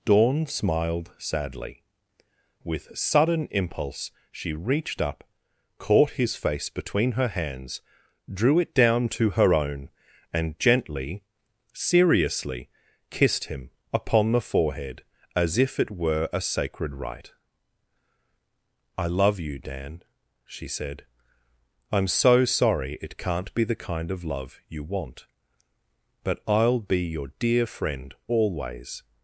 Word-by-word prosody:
Dawn 120 +9 +5
smiled 85 - -2
sadly. 70 -4 -6 0.8
With 80 -3 -7
sudden 155 +1 +3
impulse 85 -7 -3 0.2
she 80 - -5
reached 130 - -2
up, 75 -2 -3 0.5
caught - - +5
his - - -1
face 75 - -2
between 120 +5 -1
her 130 +2 +1
hands, 70 - -5 0.5
drew 125 - +4
it 175 - -1
down 120 -1 +5
to 110 -2 +1
her - - +5
own, 70 -2 -1 0.4
and 80 -1 -2
gently, 95 - +2 0.5
seriously, 170 - +3 0.4
kissed - - +3
him 65 -1 -9 0.2
upon 110 0 +3
the 120 +1 +3
forehead 70 - -2 0.3
as 85 0 +1
if 130 +1 +2
it - - +1
were 80 -4 0
a - - -1
sacred 70 -3 -3
rite. 70 - -9 1.6
"I 85 - -1
love 100 +3 +3
you, 75 -4 -6
Dan," 70 +6 -10 0.4
she - - -11
said. 70 -1 -6 0.9
"I'm 100 -2 +2
so 125 +6 +6
sorry 70 - +2
it - - -10
can't 90 +2 -4
be 115 - +2
the 115 +1 -1
kind 80 -4 -6
of 90 -2 -5
love 70 -5 -6
you 75 -2 -8
want. 80 -6 -7 1.0
But - - -2
I'll 115 +4 +4
be 95 -4 -1
your 80 -4 -5
dear 120 0 +2
friend 70 - -6
always. 80 - -2
85 Hz, 125 wpm, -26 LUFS, 75-115 Hz, 1.6 s, so